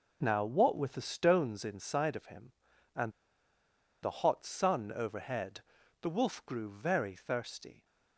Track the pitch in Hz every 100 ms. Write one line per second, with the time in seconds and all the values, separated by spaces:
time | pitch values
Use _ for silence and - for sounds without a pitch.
0 | _ _ 123 107 104 143 247 - 135 -
1 | - - 170 180 131 104 110 101 - 143
2 | 156 110 - 87 131 _ _ _ _ 147
3 | 117 - _ _ _ _ _ _ _ _
4 | 104 - 165 - - - 190 156 104 107
5 | 113 104 - 123 95 101 _ _ _ _
6 | 170 175 262 - - 120 107 101 143 180
7 | 101 95 - 123 117 - - - _ _
8 | _